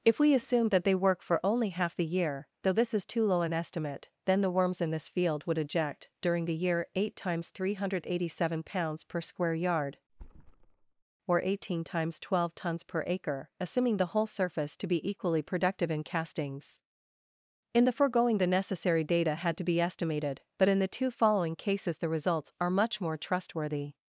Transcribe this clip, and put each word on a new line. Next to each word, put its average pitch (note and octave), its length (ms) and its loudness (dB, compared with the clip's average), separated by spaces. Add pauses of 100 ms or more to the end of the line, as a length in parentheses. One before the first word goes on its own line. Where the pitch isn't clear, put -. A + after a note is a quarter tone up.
If A3+ 160 4
we D4 140 8
assume A#3+ 360 2
that F3+ 140 4
they F#3+ 120 4
work F#3 260 2
for E3+ 240 2
only A3 240 2
half F3 260 -4
the E3+ 100 0
year, D#3 420 -2 (160)
though F#3+ 100 2
this A3+ 180 2
is G#3 140 0
too - 180 0
low F3+ 200 4
an E3 100 0
estimate, D#3 560 -4 (160)
then F#3+ 160 4
the F#3+ 80 2
worms F3+ 320 0
in E3 80 0
this D#3 180 -4
field E3 380 0
would D#3+ 140 0
eject D3+ 500 -2 (120)
during E3+ 240 0
the E3 100 -2
year, E3+ 400 0
eight G3+ 200 -2
times E3+ 360 -4
three F#3+ 240 -2
hundred F#3+ 320 -4
eighty F3 300 -2
seven D#3+ 260 0
pounds D#3+ 400 -4
per - 180 -6
square E3+ 320 -2
yard; E3 460 -2 (1300)
or F3 120 4
eighteen F3+ 440 -2
times E3 340 -4
twelve F3 380 -2
tons E3+ 260 -4
per - 240 -4
acre, D3+ 540 -4
assuming A#3 380 0
the F3+ 120 0
whole G#3+ 160 0
surface F3 500 -4
to F#3 120 -4
be E3+ 200 0
equally E3 360 0
productive F3+ 480 -2
in D3+ 100 -2
castings. D3 800 -6 (960)
In A#3+ 80 6
the B3 80 4
foregoing A#3+ 460 2
the F#3 100 2
necessary F3+ 560 0
data E3 320 2
had E3 220 -2
to F3+ 60 -6
be E3+ 160 2
estimated, D#3 600 -2 (160)
but F#3+ 100 6
in G3 120 4
the F#3+ 80 2
two B3+ 240 -2
following G3+ 440 2
cases G3 440 -2
the E3 100 -2
results D#3+ 500 -2
are F3 120 -2
much G3 320 0
more D#3+ 160 -2
trustworthy. D3+ 720 -4 (240)